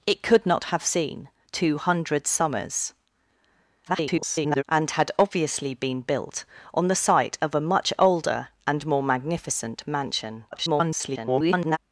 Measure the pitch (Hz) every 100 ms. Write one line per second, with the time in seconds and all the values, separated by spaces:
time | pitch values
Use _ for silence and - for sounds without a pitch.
0 | - 196 - 233 180 175 - 170 - 175
1 | 147 - 135 _ _ - 165 147 - 175
2 | 160 147 - - 160 113 - - - _
3 | _ _ _ _ _ _ _ _ - 180
4 | 160 165 - - 151 139 - 156 156 -
5 | 151 - 196 185 151 - 143 127 131 127
6 | 123 135 - - - - - - 180 185
7 | - 165 120 - 156 147 156 185 - 190
8 | 190 170 - 117 127 _ - 147 147 139
9 | 135 127 143 170 - - 113 113 - 147
10 | 135 - 110 110 - - 170 147 165 151
11 | - 131 113 131 160 180 160 156 _